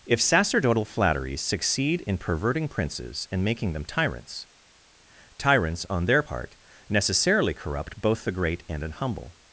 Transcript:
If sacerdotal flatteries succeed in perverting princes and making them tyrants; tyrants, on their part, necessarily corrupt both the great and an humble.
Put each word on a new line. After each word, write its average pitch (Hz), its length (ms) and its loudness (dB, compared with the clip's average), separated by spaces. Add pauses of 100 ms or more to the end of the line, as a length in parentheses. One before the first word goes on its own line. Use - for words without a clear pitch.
If 117 160 4
sacerdotal 160 640 4
flatteries 71 560 2
succeed 143 600 0
in 98 160 -2
perverting 120 500 0
princes 62 640 -6
and 92 120 0
making 107 300 0
them 76 120 -4
tyrants; - 600 -6 (920)
tyrants, 92 520 2
on 87 160 0
their 135 180 4
part, 65 360 -8 (320)
necessarily 107 640 2
corrupt - 480 -6
both 110 240 0
the 104 80 -2
great 85 360 0
and 76 140 -4
an 80 100 -6
humble. 82 420 -6 (180)